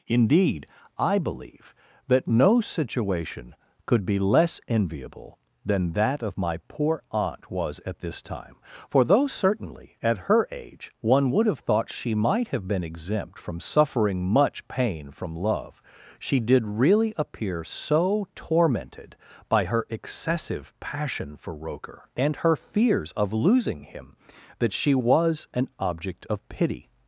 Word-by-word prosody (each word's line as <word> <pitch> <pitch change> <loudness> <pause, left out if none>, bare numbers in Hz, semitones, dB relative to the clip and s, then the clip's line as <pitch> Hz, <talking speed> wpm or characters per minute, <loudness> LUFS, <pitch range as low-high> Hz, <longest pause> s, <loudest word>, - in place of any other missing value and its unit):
Indeed, 120 - +3 0.3
I - - +2
believe, - - -8 0.3
that 130 -1 +3
no 190 - +6
situation 100 - -4 0.3
could 115 -6 +2
be 100 +1 +1
less 105 - +3
enviable, 90 - -3 0.3
than 95 -4 0
that 120 - 0
of 100 -3 -5
my 85 -3 -1
poor 155 +1 -1
aunt - - -3
was - - -3
at - - -7
this - - -8
time; - - -11 0.3
for 130 -3 +5
though 220 - +5
certainly, 210 -5 -2
at 115 -5 0
her - - +4
age, - - -12
one 130 +4 +4
would 220 - +3
have 210 - +1
thought 110 0 0
she 115 -3 -3
might 205 - +2
have 115 - -4
been 95 -3 -1
exempt 85 +6 -6
from 85 -1 -8
suffering 105 - +2
much 135 +9 +2
pain 85 - -3
from 80 +3 -8
love, 105 +6 -3 0.4
she 135 - 0
did 125 +1 +4
really 185 - +3
appear 100 - -4
so 180 - 0
tormented 160 -6 -1 0.3
by - - +4
her 115 -1 0
excessive 165 +8 -4
passion 145 - -5
for 85 - -9
Roker, 80 +1 -11
and 145 +4 +1
her 165 -1 +3
fears 205 - +1
of 105 +2 -1
losing 150 - +2
him, 75 - -16 0.4
that 115 -5 0
she 140 +6 +2
was 155 +6 +3
an 125 +1 -1
object 90 +1 -5
of - - -4
pity. - - -3
115 Hz, 145 wpm, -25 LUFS, 95-155 Hz, 0.4 s, no